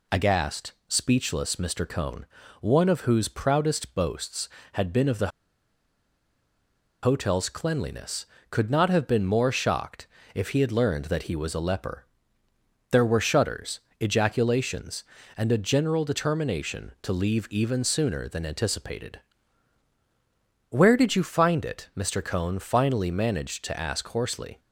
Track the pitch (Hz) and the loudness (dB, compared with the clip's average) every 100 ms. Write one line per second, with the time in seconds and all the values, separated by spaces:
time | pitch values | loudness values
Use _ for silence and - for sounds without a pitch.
0 | _ 98 101 92 73 - - _ _ - | _ 2 4 2 0 -6 -14 _ _ -4
1 | - 123 - 76 71 - 87 - 87 - | 2 0 2 -4 -4 -4 -4 -4 -4 -4
2 | 71 62 - - - - 101 143 185 175 | -4 -6 -16 -20 -20 -8 2 4 4 2
3 | - 113 104 - 135 147 156 151 - - | 2 2 0 -2 0 2 0 -4 -6 -2
4 | 82 - - - - - - - 95 101 | -2 -2 -10 -10 -12 -14 -8 -4 0 2
5 | 139 107 95 - _ _ _ _ _ _ | 0 0 -4 -6 _ _ _ _ _ _
6 | _ _ _ _ _ _ _ _ _ _ | _ _ _ _ _ _ _ _ _ _
7 | 127 135 104 92 - - 160 156 73 58 | 0 0 2 0 -2 -6 -4 -4 -4 -8
8 | - - - - _ - 107 147 180 180 | -10 -12 -12 -20 _ -2 2 4 4 4
9 | 131 117 92 107 127 - 113 78 - - | 4 2 4 4 2 2 0 0 -4 -16
10 | - - - 95 95 139 135 107 120 76 | -20 -20 -10 -6 -2 0 2 2 2 0
11 | 71 82 - 80 78 82 85 95 - - | -2 -4 -2 -4 -4 -2 -2 -2 -4 -12
12 | _ _ _ _ _ _ _ _ _ 123 | _ _ _ _ _ _ _ _ _ 4
13 | 117 113 - 151 113 60 - - _ _ | 6 2 4 2 2 -4 -10 -12 _ _
14 | 107 110 107 - 117 123 - - - - | 0 2 2 0 2 0 -2 -8 -10 -14
15 | - - - - 113 117 95 135 160 160 | -14 -20 -18 -4 0 0 2 0 2 -2
16 | 147 139 151 156 147 82 71 - 52 - | -2 -2 -2 -2 -2 -2 -4 -10 -12 -12
17 | - 90 101 110 - 104 110 127 123 - | -4 0 2 0 0 -2 0 0 0 0
18 | 147 73 62 85 80 76 107 - - 55 | 0 -2 -6 -6 -6 -2 -2 -2 -8 -10
19 | 55 - _ _ _ _ _ _ _ _ | -12 -18 _ _ _ _ _ _ _ _
20 | _ _ _ _ _ _ _ 123 190 247 | _ _ _ _ _ _ _ 6 6 8
21 | 247 190 170 - 165 165 60 - - - | 4 2 0 2 4 2 -2 -10 -12 -6
22 | 95 98 - 90 85 95 - 120 139 123 | -4 -4 -2 -2 -2 -4 0 2 2 0
23 | 87 87 113 90 67 - - - 80 67 | 0 0 0 -2 -4 -10 -8 -6 -4 -6
24 | - 117 123 - - - _ | -4 -4 -4 -6 -10 -14 _